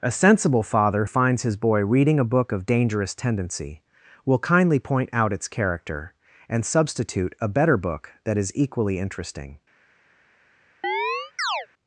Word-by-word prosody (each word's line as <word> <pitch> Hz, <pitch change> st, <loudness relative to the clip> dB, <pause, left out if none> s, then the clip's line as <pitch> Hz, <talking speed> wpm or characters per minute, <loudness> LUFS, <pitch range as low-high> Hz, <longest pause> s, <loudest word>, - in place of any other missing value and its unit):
A 125 Hz, -, +1 dB
sensible 170 Hz, -, +5 dB
father 105 Hz, 0 st, +2 dB
finds 125 Hz, +2 st, +1 dB
his 110 Hz, -4 st, -1 dB
boy 105 Hz, -1 st, +1 dB
reading 140 Hz, +7 st, +4 dB
a 135 Hz, -, +3 dB
book 125 Hz, +1 st, +1 dB
of 95 Hz, -3 st, -4 dB
dangerous 110 Hz, -5 st, 0 dB
tendency, 90 Hz, -, -5 dB, 0.4 s
will 130 Hz, -1 st, +2 dB
kindly 175 Hz, -5 st, +4 dB
point 130 Hz, +3 st, -2 dB
out 110 Hz, -3 st, +1 dB
its 100 Hz, -, -5 dB
character 85 Hz, -7 st, -5 dB, 0.3 s
and 115 Hz, -1 st, -2 dB
substitute 125 Hz, -, -1 dB
a 115 Hz, -, -2 dB
better 150 Hz, +10 st, +3 dB
book 85 Hz, -5 st, -7 dB
that 110 Hz, -1 st, -2 dB
is 100 Hz, -2 st, -1 dB
equally 120 Hz, -9 st, -1 dB
interesting. 85 Hz, -7 st, -9 dB
110 Hz, 135 wpm, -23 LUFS, 95-130 Hz, 0.4 s, sensible